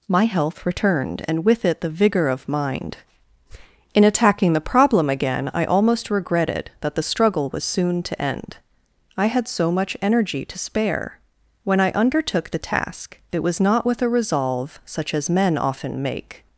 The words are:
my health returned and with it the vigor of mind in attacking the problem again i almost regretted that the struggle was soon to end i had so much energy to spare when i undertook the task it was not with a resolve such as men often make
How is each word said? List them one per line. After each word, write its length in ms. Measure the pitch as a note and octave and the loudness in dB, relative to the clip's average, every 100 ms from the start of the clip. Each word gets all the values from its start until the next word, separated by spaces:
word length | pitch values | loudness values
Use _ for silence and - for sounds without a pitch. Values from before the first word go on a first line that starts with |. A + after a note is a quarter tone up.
| - | 0
my 180 | F3+ | 2
health 400 | A3+ F#3 D3+ - | 2 2 -2 -2
returned 580 | F3 - A3 D#3+ B2+ E2+ - | -6 0 0 2 -2 -6 -4
and 180 | D#3+ | 0
with 200 | F#3 A#3 | 2 2
it 160 | F#3+ D#3+ | 0 -2
the 80 | E3 | -6
vigor 400 | D#3+ G#3 G3 D3 | 2 2 2 0
of 200 | C3 - | -2 -2
mind 480 | D3 C#3+ - - - _ _ _ _ _ - - _ _ | -2 -2 -4 -8 -12 _ _ _ _ _ -20 -20 _ _
in 80 | G#3 | 6
attacking 500 | G#3 G#3 A3 G3+ F3+ | 6 6 2 4 2
the 80 | D#3 | 2
problem 480 | - B3 C4+ G3 D3 | 2 2 4 4 2
again 420 | C3+ C3+ B2+ C3+ | 0 -2 -2 -2
i 120 | - | -2
almost 460 | E3 F#3 A3+ A#3 - | 2 2 4 0 -2
regretted 600 | G3+ E3+ E3+ D#3+ D#2 - _ | -4 0 0 0 -2 -8 _
that 140 | D3+ | -4
the 80 | - | -4
struggle 460 | - - A3+ F3+ C#3 | -4 2 2 2 -4
was 140 | D3+ | -4
soon 400 | - - F3+ F3 | -4 -2 0 -2
to 180 | F3 - | -4 -4
end 360 | C#3+ - - - _ _ _ _ _ - | -4 -6 -10 -18 _ _ _ _ _ -4
i 100 | G#3+ | -2
had 200 | B3 A3+ | -2 -4
so 240 | - E3+ | -2 0
much 260 | F3+ F#3+ - | 0 -2 -2
energy 440 | G3+ A#3 G3+ C#3 | 0 2 0 -4
to 140 | - - | -8 -12
spare 600 | - G#3+ G#3+ D#3 - - _ _ _ _ | -6 -2 -2 -2 -6 -12 _ _ _ _
when 180 | G3 F#3+ | 0 2
i 100 | F#3+ | 2
undertook 600 | - A#3+ D#4 D#4 F3+ - | 2 2 0 0 -2 -2
the 80 | F3+ | -8
task 600 | - G#3 - - - - _ | -2 -4 -4 -10 -18 -20 _
it 120 | F3 | -2
was 160 | E3 E3+ | -2 2
not 260 | G3 A3+ | 2 2
with 160 | B3 A#3+ | 0 0
a 80 | A#3+ | 0
resolve 680 | A#3+ A3+ D3 C3 B2+ C#3 - | 0 0 -2 0 -2 -6 -12
such 280 | - - D3 | -10 -8 -4
as 160 | D3+ C#3 | -4 0
men 280 | F3+ F#3+ D#3 | 2 2 2
often 440 | C3+ C3+ C3 B2+ | -2 -4 -8 -4
make 440 | C3+ B2 _ - _ | -4 -6 _ -20 _